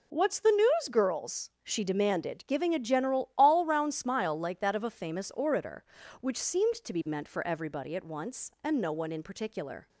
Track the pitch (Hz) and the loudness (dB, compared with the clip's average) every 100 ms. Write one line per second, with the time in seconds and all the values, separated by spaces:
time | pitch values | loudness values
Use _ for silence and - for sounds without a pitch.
0 | _ 302 392 - 440 415 453 659 539 226 | _ 0 0 4 4 6 6 4 2 2
1 | 190 160 123 - - _ - - 190 190 | 2 0 -6 -10 -12 _ -6 -4 0 2
2 | 202 185 139 143 - 285 349 320 220 262 | 2 2 -2 -10 -4 -2 0 0 2 2
3 | 262 262 - - 277 330 320 302 302 - | 2 -2 -2 6 8 8 2 0 0 -2
4 | 247 254 180 156 170 180 202 202 226 - | -2 0 0 0 -4 -2 -2 0 -4 -6
5 | 165 170 196 - 302 254 87 71 _ - | -6 -6 -6 -4 0 0 -2 -14 _ -20
6 | - - 262 247 - 359 440 453 - 175 | -20 -6 -6 -4 -2 2 2 0 -6 -6
7 | 156 151 147 - 175 160 160 147 135 175 | -4 -6 -4 -6 -4 -4 -4 -6 -6 -8
8 | 165 151 190 - - _ 302 302 170 156 | -6 -8 -8 -10 -14 _ -2 0 0 -2
9 | 160 160 156 190 214 202 139 - - _ | -4 -6 -8 -8 -6 -6 -8 -10 -16 _